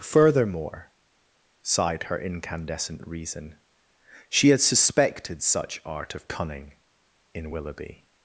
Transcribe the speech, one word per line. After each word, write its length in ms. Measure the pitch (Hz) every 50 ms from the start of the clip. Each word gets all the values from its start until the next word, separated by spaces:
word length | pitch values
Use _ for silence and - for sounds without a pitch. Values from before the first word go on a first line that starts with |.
Furthermore, 880 | - - - 156 151 156 143 135 117 104 90 82 78 - - 85 - _ _ _ _ _ _ _ _ _ _ _ _ _ _ _
sighed 420 | _ - - - 90 85 82 80 -
her 160 | - 87 -
incandescent 840 | - 92 87 85 - - 85 82 82 80 80 78 - - 80 - -
reason, 500 | - 82 82 82 80 - 78 76 76 76 _ _ _ _ _ _ _ _ _ _ _ - - - _
she 200 | - - - 143
had 100 | 139 127
suspected 840 | - - 131 - - - - - 139 - - - - - 87 73 -
such 380 | - - 85 82 - - - _
art 300 | 82 78 76 73 - -
of 120 | - -
cunning 460 | - - - 87 78 76 69 69 71 - _ _ _ _ _ _ _ _ _ _ _ _
in 180 | 85 78 78
Willoughby. 560 | 82 80 73 76 69 - - - - - _ _ _ _